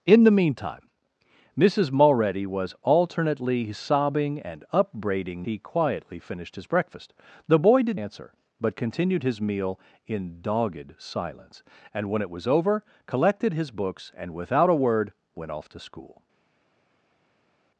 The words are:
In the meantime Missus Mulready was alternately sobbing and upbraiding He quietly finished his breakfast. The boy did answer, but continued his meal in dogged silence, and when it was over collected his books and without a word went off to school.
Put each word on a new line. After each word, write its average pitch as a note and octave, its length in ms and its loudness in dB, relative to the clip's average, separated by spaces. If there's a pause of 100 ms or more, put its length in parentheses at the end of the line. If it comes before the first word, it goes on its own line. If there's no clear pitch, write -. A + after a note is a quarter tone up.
In A3+ 160 10
the A3 80 8
meantime D#3+ 580 0 (640)
Missus F3 360 2
Mulready A2+ 560 4
was F#2+ 340 -4
alternately C3 880 0
sobbing C#3+ 680 -2
and - 240 -12 (100)
upbraiding G2 720 -2
He G#2 160 -4
quietly A2+ 600 -4
finished F2 380 -12
his F#2 120 -12
breakfast. - 460 -6 (360)
The D#3+ 100 6
boy A#3 240 6
did A3 160 -2
answer, G#2 380 -10 (280)
but A2 160 -2
continued E3 480 -2
his A#2+ 180 -2
meal G2 380 -2 (260)
in F2+ 340 -6
dogged F2 580 -4
silence, C#2+ 680 -10 (280)
and G#2 200 -4
when G#2+ 100 0
it F#2+ 80 -6
was E2+ 160 -10
over E3+ 380 0 (240)
collected F#3 460 0
his D3+ 180 -6
books F#2+ 440 -8
and F2 180 -10
without B2+ 360 0
a D#3+ 100 2
word A2 320 0 (220)
went D#2+ 160 -10
off D2+ 200 -10
to - 100 -16
school. - 420 -20 (1600)